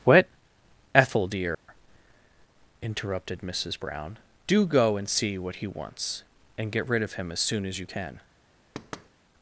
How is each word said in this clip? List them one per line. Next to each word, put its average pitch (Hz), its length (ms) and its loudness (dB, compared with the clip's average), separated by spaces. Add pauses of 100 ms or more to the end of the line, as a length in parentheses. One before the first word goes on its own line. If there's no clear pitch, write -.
What" 160 240 8 (680)
"Ethel, 120 320 4
dear," 92 460 -6 (1080)
interrupted 98 640 -6
Missus 90 340 -6
Brown, 76 420 -8 (300)
"do 208 180 4
go 123 300 4
and 101 140 -4
see 101 280 0
what 90 200 -6
he 107 100 -6
wants - 560 -8 (340)
and 110 140 -4
get 110 180 -2
rid 117 160 2
of 104 120 -4
him 87 180 -6
as 87 80 -6
soon 104 240 -2
as 95 140 -6
you 92 80 -8
can." 87 360 -10 (1200)